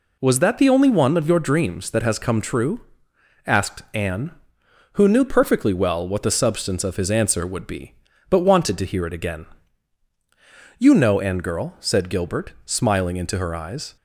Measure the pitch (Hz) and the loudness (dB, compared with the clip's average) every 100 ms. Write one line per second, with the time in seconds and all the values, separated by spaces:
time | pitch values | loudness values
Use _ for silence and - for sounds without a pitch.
0 | _ _ 131 127 185 240 269 262 277 202 | _ _ 0 2 2 2 4 6 4 4
1 | 131 170 151 170 - 151 117 85 - 117 | 2 2 2 0 2 0 0 -6 -6 -2
2 | 117 107 - 113 - 127 127 226 - _ | -2 -2 -2 -2 0 -2 -2 -4 -10 _
3 | _ _ _ _ - 110 - - - 110 | _ _ _ _ -2 0 0 -12 -10 -4
4 | 101 92 147 - _ _ _ _ _ - | -4 -4 -8 -12 _ _ _ _ _ 2
5 | 202 226 269 - 277 - 110 92 92 85 | 4 4 2 2 2 0 0 0 -2 -2
6 | 90 101 110 - 120 104 - 92 95 98 | -4 -2 -2 0 -2 -2 -6 -4 -4 -4
7 | 92 110 107 - 90 92 - 82 67 _ | -2 0 0 -2 -4 -8 -10 -14 -14 _
8 | _ _ _ 185 185 185 - 92 95 95 | _ _ _ 2 4 4 2 -4 -4 -4
9 | 85 85 85 80 80 - _ _ _ _ | -4 -6 -8 -8 -16 -20 _ _ _ _
10 | _ _ _ _ _ - - _ 262 247 | _ _ _ _ _ -20 -20 _ 6 6
11 | 117 98 95 92 87 85 147 - - 104 | 4 2 0 -2 -4 -4 -6 -8 -2 -2
12 | 90 92 90 131 196 - - - 120 98 | 0 -4 -4 -6 -8 -18 -8 -2 0 0
13 | 90 90 87 95 90 82 80 131 - _ | -2 -4 -6 -6 -6 -8 -10 -12 -14 _